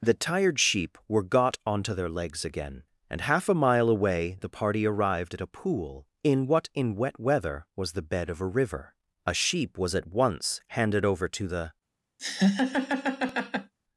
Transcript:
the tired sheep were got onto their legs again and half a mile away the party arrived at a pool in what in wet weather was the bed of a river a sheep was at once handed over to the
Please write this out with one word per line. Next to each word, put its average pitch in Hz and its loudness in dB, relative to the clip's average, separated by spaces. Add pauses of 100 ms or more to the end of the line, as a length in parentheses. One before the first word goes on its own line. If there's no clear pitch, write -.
the 110 6
tired 175 0
sheep - 0 (100)
were 107 2
got 123 2
onto 104 -2
their 90 -2
legs 82 -6
again 71 -8 (260)
and - -6
half 151 0
a 208 4
mile 123 4
away 95 2
the 92 -8
party 107 0
arrived 98 0
at 92 -8
a 87 -6
pool 80 -6 (160)
in 135 2
what 160 2
in 120 0
wet 123 -4
weather 113 0
was 92 -4
the 87 -6
bed 87 -2
of 82 -8
a 95 -2
river 95 -2 (300)
a 87 0
sheep - -2
was 90 0
at 82 0
once 101 -2
handed 107 0
over 95 0
to 98 -6
the 85 -6 (2250)